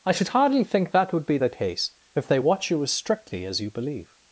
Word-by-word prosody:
"I 185 - +3
should 180 +1 0
hardly 270 0 +4
think 190 -3 0
that 185 0 +3
would 165 -3 -1
be 150 - +2
the 130 -3 +2
case - - -3 0.2
if - - -1
they 135 - +3
watch 190 +9 +2
you 160 -5 0
as 140 - 0
strictly 215 - -2
as 95 -1 -2
you 105 0 -7
believe. 125 +7 -8
175 Hz, 250 wpm, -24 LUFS, 130-195 Hz, 0.2 s, hardly